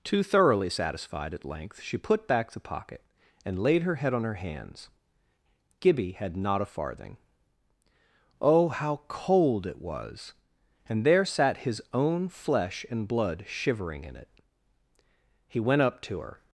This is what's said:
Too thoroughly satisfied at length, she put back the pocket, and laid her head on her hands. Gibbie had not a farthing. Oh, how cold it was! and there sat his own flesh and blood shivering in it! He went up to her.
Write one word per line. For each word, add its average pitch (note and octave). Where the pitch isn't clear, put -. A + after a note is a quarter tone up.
Too G3+
thoroughly B2+
satisfied D#2
at -
length, D2+
she -
put G#3+
back A#2
the -
pocket, -
and F#2
laid D#3
her F3
head C3
on A#2
her A2+
hands. D#2
Gibbie A#2
had F#2
not G2
a -
farthing. A#1
Oh, E3
how D3
cold C#3+
it -
was! C2+
and A2
there F3+
sat C#3
his A#2
own E3
flesh A2+
and A2+
blood G2
shivering F2
in C#2
it! A#1
He A#2+
went C3+
up -
to F2+
her. G#2